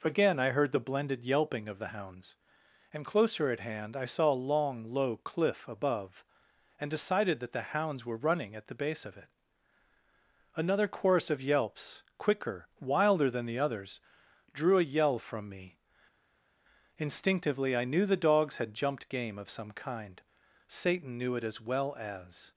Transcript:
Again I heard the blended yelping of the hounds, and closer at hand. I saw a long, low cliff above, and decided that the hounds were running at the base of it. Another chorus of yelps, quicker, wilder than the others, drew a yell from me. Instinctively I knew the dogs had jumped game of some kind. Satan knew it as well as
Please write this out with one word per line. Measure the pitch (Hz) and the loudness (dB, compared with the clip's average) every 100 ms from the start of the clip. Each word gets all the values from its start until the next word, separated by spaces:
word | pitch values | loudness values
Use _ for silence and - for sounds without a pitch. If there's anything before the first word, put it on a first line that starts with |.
Again | 160 151 202 151 | 0 4 4 6
I | 131 | 4
heard | 131 147 | 4 4
the | 143 | 2
blended | 120 135 143 131 | 0 -4 -2 -4
yelping | 120 139 156 120 104 | 2 2 2 -2 -6
of | 98 | -8
the | 101 | -8
hounds, | 107 95 92 - - _ _ _ _ _ | -8 -12 -12 -14 -14 _ _ _ _ _
and | 151 | -12
closer | 147 208 220 - 143 | 0 4 4 2 0
at | 117 | 0
hand. | 117 107 107 | -4 -8 -8
I | 131 | -6
saw | 127 - 156 | -4 4 4
a | 131 | 4
long, | 131 151 147 120 113 | 2 2 2 -4 -4
low | 127 135 110 | 0 0 -2
cliff | - - 156 - - | -6 0 0 0 -12
above, | 110 143 113 95 - _ _ _ _ _ _ | -4 0 -2 -4 -16 _ _ _ _ _ _
and | 147 | -4
decided | 156 - 185 196 135 | -2 2 2 2 0
that | 123 | -2
the | 123 110 | -6 -4
hounds | 151 160 135 | -4 -4 -4
were | 117 113 147 | -6 -2 2
running | 170 104 | 0 -2
at | 107 - | -10 -12
the | |
base | 123 143 156 | -4 -4 -4
of | 107 | -8
it. | 98 - _ _ _ _ _ _ _ _ _ _ _ _ | -12 -20 _ _ _ _ _ _ _ _ _ _ _ _
Another | - 170 196 202 | -6 -2 0 0
chorus | - 190 185 - | 2 4 4 4
of | 139 | -2
yelps, | 135 143 110 - - - _ _ | 2 2 2 -4 -12 -12 _ _
quicker, | - 208 - 92 - _ | 0 0 -2 -8 -14 _
wilder | 131 147 208 185 135 | 0 4 4 6 2
than | 120 | 0
the | 117 117 | -4 0
others, | 147 107 98 - _ _ _ _ _ | 0 -2 -8 -14 _ _ _ _ _
drew | 139 165 190 | 0 4 4
a | 156 | 4
yell | 147 151 120 | 4 4 2
from | - 110 104 | -4 -8 -8
me. | 98 92 _ _ _ _ _ _ _ _ _ _ _ _ _ | -12 -16 _ _ _ _ _ _ _ _ _ _ _ _ _
Instinctively | 151 - 190 185 156 131 135 123 | -4 0 0 2 0 0 0 0
I | |
knew | 123 156 | 2 0
the | 202 190 | 2 4
dogs | 160 151 151 - | 6 4 4 -2
had | 113 | -6
jumped | 107 139 135 - | -2 -2 -4 -6
game | 127 117 101 | -6 -6 -8
of | 101 | -8
some | - 107 | -8 -8
kind. | - - 117 104 92 _ _ _ _ _ | -10 -10 -8 -10 -16 _ _ _ _ _
Satan | - 180 180 139 120 | -2 0 0 -4 -4
knew | 127 123 | -2 -2
it | |
as | 113 - | -4 -6
well | 113 131 139 135 | -4 -2 -2 -6
as | 107 98 92 90 - | -10 -10 -12 -14 -14